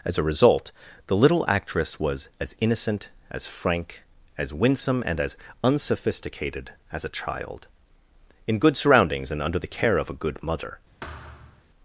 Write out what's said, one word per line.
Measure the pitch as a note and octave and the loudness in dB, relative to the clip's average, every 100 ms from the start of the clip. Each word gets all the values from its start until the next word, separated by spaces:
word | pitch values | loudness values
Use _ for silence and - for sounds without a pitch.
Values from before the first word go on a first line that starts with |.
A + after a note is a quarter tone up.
As | - F2 | -2 0
a | |
result, | D#2 D2 A#2+ C#2+ - - - - - | 0 6 6 6 -2 -20 -20 -20 -2
the | |
little | G2 C#3 E3+ - | 4 6 4 2
actress | G2+ - E2+ D#2 - | 0 0 -2 -2 -2
was | D2+ C#2 - _ | -2 -2 -8 _
as | - - | -10 -2
innocent, | A2+ A2+ - G#2 - - - | 0 0 0 -4 -8 -14 -12
as | - - | -10 -10
frank, | - F#2+ E2+ E2 - _ - - - | -4 -2 -2 -4 -16 _ -20 -18 -8
as | D2 | -6
winsome | D2+ A#2+ C3+ - B2+ | 0 2 2 0 -2
and | F#2+ D#2 | -2 -2
as | C#2+ - - - | -4 -6 -16 -2
unsophisticated | B2 C#3+ - A2+ A2+ - - - C#2+ C2+ C2 - _ | 0 2 0 0 0 -2 -6 -6 -6 -6 -12 -20 _
as | D#2 | -8
a | - | -6
child | - - C2 - - - _ _ _ _ _ - - - | -6 -6 -8 -8 -12 -16 _ _ _ _ _ -20 -12 -4
in' | A2 | 4
good | D3+ | 4
surroundings | C#3 C#3+ B2+ F2 C#2+ C2+ | 4 6 6 6 0 -4
and | D2+ | -4
under | D2+ E2+ | -2 -2
the | - | -4
care | - F2+ E2+ | -2 0 2
of | C#2+ | -2
a | |
good | C#2+ D#2 C2+ | -4 -6 -6
mother. | D#2 E2 - - _ _ - - - - - - _ _ | -6 -6 -6 -14 _ _ -14 -14 -16 -20 -20 -20 _ _